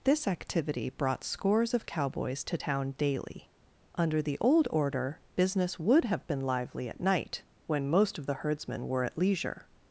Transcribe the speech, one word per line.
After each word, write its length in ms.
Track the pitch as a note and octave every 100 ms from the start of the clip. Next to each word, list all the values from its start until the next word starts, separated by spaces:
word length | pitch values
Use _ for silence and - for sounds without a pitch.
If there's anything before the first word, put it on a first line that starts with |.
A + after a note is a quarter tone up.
This 240 | - D4 -
activity 600 | F3+ - F3 D3+ B2+ B2
brought 340 | - C3+ C3
scores 500 | - - G3 G#3+ A#3
of 120 | A#3
cowboys 580 | - F3 C#3 - B2 C3+
to 120 | - D#3+
town 360 | - C#3 C3+
daily. 580 | C3+ D3 C3+ - - - _ _ _ _
Under 260 | - E3 D#3
the 160 | D3 C#3
old 280 | A#3+ D#4+ -
order 500 | D#3 C#3+ C3+ C3 D3+ _
business 440 | - F#3 F#3+ F#3 -
would 260 | E3 D4
have 220 | A3+ E3 -
been 140 | C#3
lively 460 | C3+ B2+ B2+ B2+ B2+
at 120 | -
night, 440 | F#3+ F3 - - _ _
when 240 | - D3 C#3
most 300 | E3+ G#3 -
of 80 | C#3
the 80 |
herdsmen 520 | C#3 D3+ D3+ - A2+ B2+
were 180 | B2+
at 120 | B2+ -
leisure. 520 | F#3+ F#3+ - - - - _